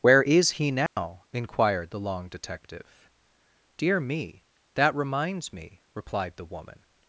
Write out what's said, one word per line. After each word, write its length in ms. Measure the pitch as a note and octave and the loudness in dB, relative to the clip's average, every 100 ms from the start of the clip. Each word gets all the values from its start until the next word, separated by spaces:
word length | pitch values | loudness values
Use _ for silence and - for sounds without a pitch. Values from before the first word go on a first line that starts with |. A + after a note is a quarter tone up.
"Where 220 | B2 C3+ | 8 8
is 300 | C#3 E3 F3 | 8 4 4
he 200 | - D3 | 0 -2
now?" 540 | C3 D3+ - E2+ F2+ _ | 0 -2 -2 -6 -10 _
inquired 580 | B2 A#2 - A2 F#2+ E2 | -6 -4 2 2 2 -4
the 100 | G#2 | -6
long 300 | G2+ F#2 F2+ | -6 -6 -8
detective. 800 | F#2 - F2 - E2+ - _ _ _ _ _ _ _ _ - | -12 -10 -12 -12 -16 -16 _ _ _ _ _ _ _ _ -4
"Dear 200 | D#3+ F#3+ | 0 0
me! 440 | B2+ D#3+ F#2 G2 _ _ _ | -2 -4 -6 -12 _ _ _
that 200 | - D3+ | 2 2
reminds 600 | C#3+ C#3 C#3 E3 F#3+ - | 2 -2 -2 -2 -6 -10
me," 280 | F#2 E2 - _ | -12 -14 -20 _
replied 400 | - - G#2 F2+ | -14 -4 -4 -4
the 100 | - | -8
woman. 360 | E2+ F2 D2+ - _ _ | -12 -12 -12 -20 _ _